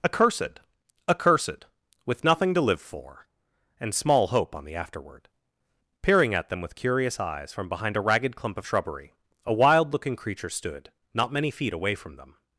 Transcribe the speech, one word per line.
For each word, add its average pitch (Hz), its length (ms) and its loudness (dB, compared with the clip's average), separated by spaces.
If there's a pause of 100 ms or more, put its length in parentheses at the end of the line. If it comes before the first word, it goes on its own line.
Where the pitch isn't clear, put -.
Accursed, - 560 0 (480)
accursed, - 580 2 (420)
with 120 160 -4
nothing 180 320 4
to 175 60 4
live 101 200 2
for, 67 460 -16 (520)
and 110 140 -4
small 135 340 4
hope 110 280 0
on 73 100 -12
the 76 80 -12
afterward! 73 560 -10 (720)
Peering 175 320 4
at 87 160 -2
them 90 100 -4
with 85 140 -8
curious 127 460 -2
eyes 76 340 -8
from 92 160 -8
behind 101 260 -4
a 104 60 0
ragged 113 340 2
clump 104 220 -6
of 101 100 -10
shrubbery, 76 460 -4 (320)
a 117 80 -4
wild 143 400 4
looking 139 240 -4
creature 98 320 -8
stood, 71 420 -10 (220)
not 120 220 -2
many 147 160 -2
feet 110 240 -4
away 95 200 -4
from 78 220 -14
them. 67 200 -20 (240)